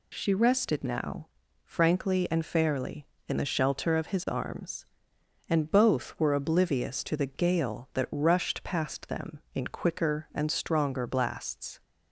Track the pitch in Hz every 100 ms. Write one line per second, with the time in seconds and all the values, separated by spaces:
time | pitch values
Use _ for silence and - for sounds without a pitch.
0 | _ - - 190 233 262 - 147 127 123
1 | - - - _ _ _ _ - 165 180
2 | 196 185 180 165 160 160 160 139 127 151
3 | - _ - 139 143 - 135 139 165 160
4 | 160 185 - 127 - - - - - _
5 | _ _ _ _ _ 165 156 196 226 135
6 | - - 151 143 139 165 180 131 123 -
7 | - 156 - - 175 180 120 113 131 -
8 | - 143 156 180 - - - 175 156 -
9 | - - - 151 _ - 127 - 175 -
10 | 151 151 - - 151 - - 160 143 131
11 | 123 131 120 120 - - - - _ _
12 | _